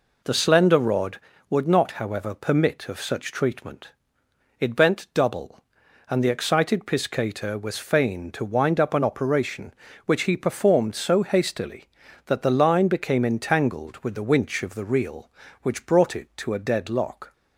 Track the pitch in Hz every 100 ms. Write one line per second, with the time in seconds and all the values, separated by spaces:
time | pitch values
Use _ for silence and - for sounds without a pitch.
0 | _ _ - 123 - 160 180 160 117 101
1 | 95 - _ _ _ 143 143 180 - -
2 | 104 104 107 98 - 147 160 - - 92
3 | - 123 - - 131 - - 71 - _
4 | _ _ _ _ _ _ 127 117 165 196
5 | - 165 127 87 69 - _ _ _ _
6 | - 127 123 120 - 156 165 180 - 139
7 | - - 113 98 104 107 107 - - 156
8 | 127 90 85 - 107 117 147 165 151 147
9 | 127 - 131 147 123 - 95 _ - -
10 | - 156 - 180 170 - 202 156 107 -
11 | - 190 196 190 - - 90 - _ _
12 | - - - 131 135 127 156 170 190 175
13 | - 131 120 113 - 160 135 78 78 -
14 | 120 104 107 147 180 - 95 104 101 131
15 | 90 76 - _ - - 135 117 - 170
16 | 175 - - - - 104 104 110 92 120
17 | 101 - - _ _